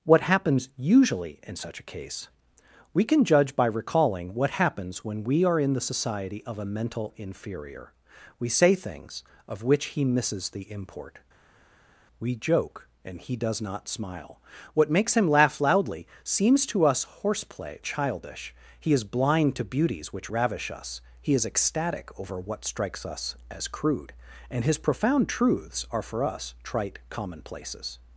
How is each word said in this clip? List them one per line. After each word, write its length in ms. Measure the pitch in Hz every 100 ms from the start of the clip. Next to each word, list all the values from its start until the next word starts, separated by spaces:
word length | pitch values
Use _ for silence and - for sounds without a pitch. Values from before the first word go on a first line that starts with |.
What 180 | - 160
happens 480 | - 190 170 135 - -
usually 600 | 135 254 262 98 82 73
in 120 | -
such 240 | 95 82 -
a 60 |
case? 420 | - 87 69 - - _ _ _ _ - _
We 120 | 170
can 200 | 226 311
judge 320 | 220 151 135
by 120 | - 120
recalling 680 | 110 - 160 143 92 87
what 280 | 107 139 -
happens 440 | 175 - 90 90
when 180 | 110 107
we 220 | 107 151
are 140 | 180 165
in 140 | 139
the 140 | 131 -
society 540 | 127 123 104 95 104
of 140 | - 104
a 80 |
mental 480 | 101 107 117 117 107 -
inferior. 760 | 98 95 - 90 71 62 60 _ _ - - _
We 100 | 120
say 240 | - 175
things 500 | 190 104 73 71 - - - -
of 140 | 101
which 320 | 117 143 -
he 100 | -
misses 460 | 135 123 - 101 -
the 140 | 101 95
import; 480 | 104 92 - 67 - _ _ _ _ _ _ _ _ _ _
we 160 | 117 120
joke, 500 | - 160 85 - - _
and 160 | - 87
he 160 | -
does 260 | 120 113 107
not 280 | 104 98 -
smile; 520 | - 98 90 73 - - - -
what 160 | 156 147
makes 280 | 160 214 226
him 100 | 180
laugh 320 | 147 151 -
loudly 480 | 139 185 143 82 - -
seems 420 | - - 208 269 -
to 180 | 202
us 180 | 151 127
horseplay 800 | - - 196 202 - - 80 76
childish; 760 | - - 143 92 73 - - - - -
he 140 | 160
is 220 | 139 104
blind 420 | 123 135 160 147 131
to 80 |
beauties 480 | 101 127 160 85 76
which 160 | 95 -
ravish 460 | 110 120 95 -
us; 300 | - - - - -
he 140 | - 135
is 100 | 104
ecstatic 640 | - - 156 170 - - -
over 220 | 95 92
what 240 | 92 107
strikes 420 | - - 98 - 90
us 300 | 78 - - -
as 200 | 85 -
crude; 440 | - 156 113 71 - - - -
and 140 | 127
his 180 | 120 151
profound 460 | - 131 226 285 214
truths 580 | - 247 - - - -
are 100 | 113
for 220 | - 113
us 320 | 135 - - -
trite 340 | - 120 101 - -
commonplaces. 880 | - 98 80 - 80 - - - - -